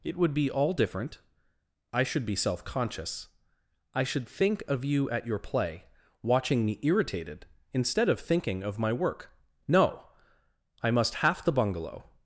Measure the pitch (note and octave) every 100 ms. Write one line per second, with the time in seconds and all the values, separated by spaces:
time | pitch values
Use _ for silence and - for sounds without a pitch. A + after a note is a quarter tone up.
0 | D3+ F3 E3+ C#3+ C#3 C3+ D3 F3 G#2+ F#2+
1 | B2+ - _ _ _ _ _ _ _ A#2+
2 | B2+ D3+ A2 G2 G#2 F2+ - C3+ A#2 -
3 | D#2+ - - _ _ _ _ _ _ C3
4 | C3 C#3 A#2+ - G3 G#3+ - C3+ C#3 C#3+
5 | C#3 A#2+ A#2 G#2 - B2+ F2 D#2+ - -
6 | _ _ A2+ B2+ - B2 G#2+ G#2 C#3+ G3+
7 | D3 F2+ D#2 D2+ - - _ B2+ B2 -
8 | A3+ A#2+ - E3+ B2+ F#2 G2 G#2 A2 B2
9 | F3 - - - _ _ - F3+ D#3 -
10 | - - _ _ _ _ _ _ A#2 A#2+
11 | A2+ - D#3 F#3 - C3 G#2+ F2 D#2+ -
12 | - _